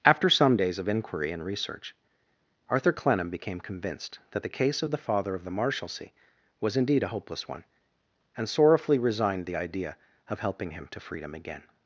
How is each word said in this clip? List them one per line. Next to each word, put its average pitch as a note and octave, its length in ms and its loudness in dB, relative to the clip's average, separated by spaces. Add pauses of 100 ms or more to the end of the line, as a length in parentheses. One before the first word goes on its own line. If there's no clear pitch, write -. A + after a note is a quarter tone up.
After D#3 280 6
some C3 260 6
days F#2 220 0
of F#2 100 -2
inquiry F2+ 420 -2
and E2 140 -6
research, - 500 -8 (720)
Arthur C3+ 220 2
Clennam G2+ 380 0
became F2+ 300 -6
convinced F2+ 580 -8 (140)
that - 140 -4
the - 60 -8
case C3+ 320 0
of D3+ 100 -2
the D3 60 -2
Father G2+ 380 0
of F2 80 -8
the F2+ 80 -8
Marshalsea G#2 600 -4 (500)
was G#2+ 160 0
indeed C3 260 4
a F#2+ 60 -2
hopeless F#2+ 420 -8
one, E2 140 -10 (760)
and A#2 100 -2
sorrowfully D3+ 520 6
resigned G#2 480 0
the F2+ 80 -6
idea E2+ 420 -4 (320)
of - 120 -6
helping F#2+ 320 -4
him D#2+ 180 -12
to E2+ 100 -12
freedom D2+ 320 -10
again. D#2 300 -12 (220)